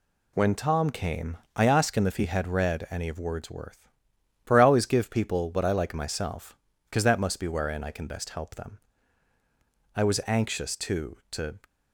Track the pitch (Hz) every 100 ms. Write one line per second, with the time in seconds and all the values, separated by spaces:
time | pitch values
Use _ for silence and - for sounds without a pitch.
0 | _ _ _ - 101 101 143 160 160 -
1 | 87 80 82 85 _ - 113 143 151 -
2 | 98 - 98 95 90 92 92 80 - 90
3 | 85 80 85 82 - 87 - _ _ _
4 | _ _ _ _ - 120 127 135 - 127
5 | 110 117 104 90 85 92 90 98 85 80
6 | 73 - 90 - - _ _ _ _ 113
7 | 113 104 95 - 90 82 76 76 73 -
8 | 78 - - - 80 - - 104 _ _
9 | _ _ _ _ _ _ _ _ _ -
10 | 104 98 - 113 110 - - - - 90
11 | 69 - _ - 78 92 _ _ _